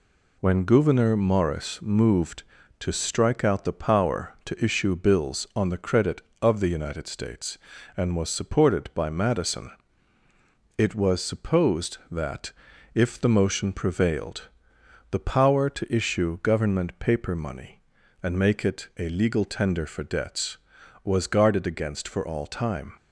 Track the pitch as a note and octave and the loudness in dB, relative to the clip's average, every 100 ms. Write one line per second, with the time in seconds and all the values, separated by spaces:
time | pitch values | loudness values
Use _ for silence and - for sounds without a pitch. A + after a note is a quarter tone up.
0 | _ _ _ _ F#2+ F#2 F#2 B2 D3+ C3 | _ _ _ _ 2 2 6 6 6 4
1 | A2+ A2 F#2+ F#2+ D#2+ - - - G#2+ G#2 | 2 2 2 2 2 -2 -8 -10 0 4
2 | A2+ F#2 D#2+ - _ _ _ _ - - | 6 4 2 -6 _ _ _ _ -6 -4
3 | - - A2+ B2+ G#2+ G2 - - - G#2+ | -4 2 2 2 0 0 -4 -4 2 2
4 | F2 G#1 - - - - A2+ - G2+ F2 | 2 -2 -8 -14 -12 -2 -2 0 -2 2
5 | G2+ F#2+ C#2 C#2 - - F#2 F2 - A#2+ | 4 4 2 -8 -6 -2 -2 -4 0 0
6 | F#2+ - _ _ A2+ G#2+ F#2 E2 D2 D2+ | 0 -4 _ _ 0 2 0 0 -4 -8
7 | - - B1 - - - - - - - | -12 -12 -12 -10 -12 -14 -20 -20 -12 -4
8 | F2+ E2+ D#2+ - - - D3+ E2+ - - | -2 -2 -4 -6 -2 4 4 4 -4 -4
9 | D#2 D#2 A2+ A2 - - - - _ _ | -2 0 0 0 -4 -8 -12 -20 _ _
10 | _ _ _ _ _ _ _ - G#2+ A2 | _ _ _ _ _ _ _ -2 0 2
11 | G2 F#2 - G2 - E3 D#3 E2 - - | 0 0 -4 -8 0 2 2 0 -6 -12
12 | _ E2+ D2 - - _ - - - A2+ | _ -6 -6 -8 -14 _ -20 -20 -6 0
13 | A#2+ - B2 G#2+ G2 - G2 - G2 F2 | 0 2 2 4 4 0 -6 -4 -4 0
14 | F2+ D2 A1 - - _ _ _ _ - | 0 0 -8 -14 -16 _ _ _ _ -20
15 | _ - - C3 C3+ C#3 C#3 - - A#2 | _ -4 -2 2 4 4 0 -4 -2 -2
16 | - - E2+ E2+ - A2 G#2+ F#2+ F2 - | 0 -2 -2 -2 0 2 2 0 -2 -4
17 | - A#2 - E2+ D#2 C2 - - _ _ | 0 0 -2 -6 -6 -12 -16 -20 _ _
18 | _ _ F2+ F2+ G2 G#2 G2 - - - | _ _ -4 2 2 2 -2 -4 -16 -8
19 | E2+ E2+ A2+ A2+ G2 - G2 E2 D#2 - | -6 0 0 0 -2 -2 0 0 -4 -8
20 | D2 E2 B1+ - - - _ - - - | -6 -4 -4 -8 -10 -10 _ -20 -20 -12
21 | - F#2+ - G#2 A2 G2 F2+ D#2+ D2+ D2+ | -2 -2 2 4 4 4 -2 -6 -8 -8
22 | - G2+ - D#2 D2 - A#2+ E2+ - - | -8 -6 -4 -6 -8 -6 -4 -4 -10 -18
23 | _ | _